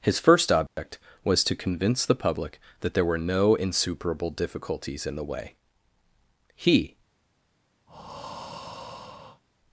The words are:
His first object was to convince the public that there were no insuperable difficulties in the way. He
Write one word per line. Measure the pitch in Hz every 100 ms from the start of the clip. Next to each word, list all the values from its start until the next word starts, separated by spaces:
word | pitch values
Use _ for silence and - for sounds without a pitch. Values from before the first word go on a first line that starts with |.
His | - -
first | - 165 -
object | 82 78 - 76 - - -
was | 104 90
to | - 92
convince | - 85 98 123 -
the | 123
public | 87 80 78 - - _
that | 90
there | 98 85
were | 82
no | 85 92 104 110
insuperable | 95 87 - 82 87 78 85
difficulties | 76 85 - - 78 - 71 -
in | 71
the |
way. | 76 65 - _ _ _ _ _ _ _ _ _ _ _
He | 175 135 78 _ _ _ _ _ _ _ _ _ _ - - - - - - - - - - - - - - - _ _ _